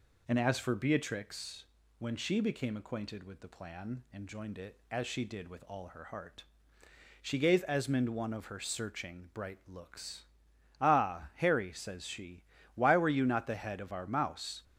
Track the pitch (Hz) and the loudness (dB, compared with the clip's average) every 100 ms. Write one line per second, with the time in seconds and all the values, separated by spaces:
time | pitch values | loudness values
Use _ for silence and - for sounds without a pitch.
0 | _ _ - 120 120 123 - 110 131 151 | _ _ 0 4 4 2 0 0 4 2
1 | - 104 104 - - - - _ _ _ | 2 -6 -6 -12 -12 -12 -18 _ _ _
2 | 117 113 - 202 220 151 123 107 - 117 | -6 -4 0 2 2 0 -4 -4 -6 -6
3 | 104 104 90 95 90 - 90 85 101 123 | -6 -10 -12 -14 -16 -14 -12 -8 -8 -8
4 | - 101 101 107 107 92 98 - _ 117 | -10 -14 -10 -8 -8 -8 -10 -14 _ -4
5 | 120 - 110 107 87 90 85 98 87 82 | -2 -4 -4 -6 -10 -14 -12 -12 -12 -14
6 | 80 107 87 - - _ _ _ - - | -12 -10 -12 -16 -20 _ _ _ -20 -20
7 | - - - 139 160 180 180 143 127 135 | -20 -14 -4 4 6 6 6 0 2 2
8 | 123 113 113 110 - 98 - - 107 - | 2 0 -2 -4 -6 -8 -6 -4 -4 -6
9 | 90 87 87 - 95 95 - 90 85 - | -10 -12 -12 -8 -8 -8 -14 -14 -14 -14
10 | - - - _ _ _ _ _ 143 143 | -12 -12 -18 _ _ _ _ _ 6 6
11 | 98 85 78 - 175 143 92 - - 92 | 4 -2 -12 0 4 4 2 -8 -8 -8
12 | - - 90 87 _ - - - 127 170 | -8 -10 -10 -14 _ -20 -16 4 8 8
13 | 165 139 127 117 - 107 110 98 98 95 | 6 4 4 4 0 -6 -4 -6 -6 -6
14 | 95 131 131 - - - - | -2 0 0 -4 -10 -10 -16